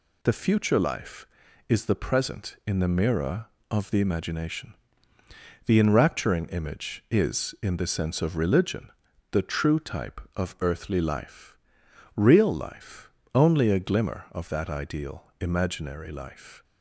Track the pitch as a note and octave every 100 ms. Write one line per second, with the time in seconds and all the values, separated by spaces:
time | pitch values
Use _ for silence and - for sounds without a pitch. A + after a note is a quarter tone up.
0 | _ _ - A2 - G#3 - A#2+ D#2 B1+
1 | - - - _ _ _ _ A2+ - G2+
2 | - C3 B2+ - - - - F#2+ F2+ F2
3 | A2+ G#2 C2+ G2 A2 _ _ G#2+ G2 G#2
4 | G2 E2 D#2+ E2 E2 - - - _ _
5 | _ _ _ - - - - A2 G#2+ G#2
6 | D#3 - A2+ E2+ E2 F2+ D2+ - - -
7 | _ G#2+ C#2+ A#1 - - G2+ F2 F2 -
8 | D#2+ - E2 E2+ E2+ C#3+ F3+ - - _
9 | _ _ _ G#2 - - D3+ D#3 - D#2+
10 | A1 - - - F#2 - F2 E2 - F#2
11 | D#2+ C#2 - - - _ _ _ _ -
12 | - - G#2 F3+ G#3+ D#2+ G1+ - - -
13 | - _ _ B2 D#3+ D#3 A2+ G2 F2+ G2+
14 | G2+ - - F2 E2 D#2 D#2+ D2 C#2+ D#2
15 | C#2+ - _ _ F2 F2 F2+ - D2 D2
16 | D#2+ C#2+ C2+ - - - _ _